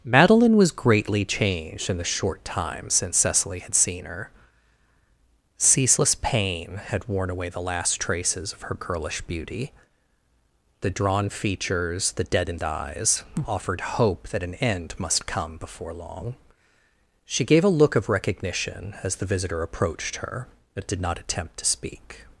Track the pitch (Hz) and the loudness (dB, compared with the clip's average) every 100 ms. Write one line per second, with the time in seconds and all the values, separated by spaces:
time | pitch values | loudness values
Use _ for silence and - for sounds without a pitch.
0 | 113 127 180 226 240 214 180 - 123 107 | 6 8 10 10 8 8 6 4 4 4
1 | 104 104 98 - 104 90 80 - - 92 | 4 0 0 0 0 0 -6 -6 -4 -2
2 | 87 - 98 - - - 82 62 - - | -2 -2 -2 -4 -8 -6 -4 -8 0 0
3 | 92 - 90 - 92 90 - - - 87 | 2 2 2 2 0 -8 -2 2 2 -2
4 | 82 85 110 - _ _ _ _ _ _ | -10 -10 -12 -16 _ _ _ _ _ _
5 | _ _ _ _ _ _ - - 127 - | _ _ _ _ _ _ 4 4 4 4
6 | 147 - - 120 95 85 87 92 - 98 | 4 0 0 0 0 -4 -8 -12 -6 -6
7 | - 98 92 90 90 90 90 87 - - | -2 -2 -2 -4 -6 -6 -4 -2 -2 -2
8 | - 87 90 92 - - - 95 - 87 | -2 -2 -2 -4 -8 -10 -8 -8 -4 -4
9 | 78 - - 85 73 101 143 _ _ _ | -4 -8 -6 -6 -6 -8 -8 _ _ _
10 | _ _ _ _ _ _ _ _ 101 92 | _ _ _ _ _ _ _ _ -6 0
11 | 98 98 104 - 107 95 - 90 85 87 | 2 2 -2 -2 -4 -2 -2 -2 -2 -2
12 | - - 90 92 87 85 80 73 71 - | -2 -2 0 0 0 -4 -4 -4 -8 -2
13 | - - - 170 127 98 - 90 - - | 0 0 -2 -6 -4 -4 -4 -6 -4 2
14 | 113 85 - 101 90 90 127 92 82 - | 2 0 -6 -6 -6 -2 -2 -2 -6 -8
15 | 87 - - 107 80 80 - - 82 85 | -4 -4 -2 -6 -6 -10 -14 -12 -12 -10
16 | 85 85 110 127 _ _ _ _ _ _ | -12 -10 -10 -12 _ _ _ _ _ _
17 | _ _ - - 120 156 202 160 147 - | _ _ -8 -4 4 6 6 6 6 4
18 | 104 98 - 98 92 - - 92 95 - | 2 0 0 -4 -4 -4 -6 -8 -12 -8
19 | 95 - 95 95 90 82 82 - 90 - | -6 -4 -2 -2 -2 -4 -6 -2 -2 -2
20 | - - - 120 123 _ _ - - 92 | -10 -8 -8 -10 -12 _ _ -10 -6 -4
21 | 90 85 - - 80 - - - - - | -2 -4 -4 -6 -6 -4 -4 -2 -6 -12
22 | - - - - | -18 -20 -20 -20